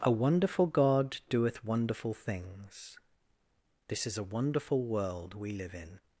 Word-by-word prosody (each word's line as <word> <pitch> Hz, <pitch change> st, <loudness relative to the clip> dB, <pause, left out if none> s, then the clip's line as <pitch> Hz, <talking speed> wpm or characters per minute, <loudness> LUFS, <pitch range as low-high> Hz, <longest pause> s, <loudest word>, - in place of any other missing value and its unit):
A -, -, +5 dB
wonderful 170 Hz, -, +4 dB
God 135 Hz, -4 st, +4 dB
doeth 120 Hz, -1 st, +1 dB
wonderful 115 Hz, 0 st, -1 dB
things. 95 Hz, -1 st, -10 dB, 0.9 s
This -, -, -2 dB
is 110 Hz, -2 st, -4 dB
a 105 Hz, -, -3 dB
wonderful 135 Hz, +7 st, 0 dB
world 95 Hz, -6 st, -4 dB
we 105 Hz, 0 st, -7 dB
live 95 Hz, -3 st, -8 dB
in. 85 Hz, +2 st, -14 dB
115 Hz, 135 wpm, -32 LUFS, 100-135 Hz, 0.9 s, A